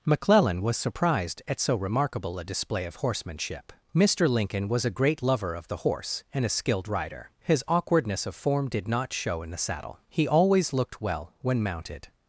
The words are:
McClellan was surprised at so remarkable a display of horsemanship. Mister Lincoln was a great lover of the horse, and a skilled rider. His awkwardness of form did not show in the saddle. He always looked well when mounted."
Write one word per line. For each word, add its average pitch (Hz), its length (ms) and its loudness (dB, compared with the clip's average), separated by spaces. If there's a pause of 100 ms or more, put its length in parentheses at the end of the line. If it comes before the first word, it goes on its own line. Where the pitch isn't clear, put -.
McClellan 151 600 4
was 117 140 0
surprised 113 680 -2
at 139 120 -4
so 135 160 2
remarkable 98 640 -2
a 87 40 -8
display 92 420 -4
of 85 120 -8
horsemanship. - 720 -4 (220)
Mister 185 340 4
Lincoln 104 400 2
was 117 160 0
a 113 160 -2
great 143 240 2
lover 110 320 0
of 85 140 -10
the - 160 -6
horse, - 400 -2 (100)
and 131 120 0
a 117 40 0
skilled 98 380 -2
rider. 82 440 -6 (100)
His 147 260 0
awkwardness 160 580 0
of 95 80 -6
form 139 360 -2
did 101 180 -4
not 120 240 -2
show 85 300 -4
in 82 80 -10
the 85 80 -8
saddle. - 500 -8
He 156 180 0
always 185 460 4
looked 127 300 -2
well 85 400 -4
when 127 200 0
mounted." 82 460 -6 (200)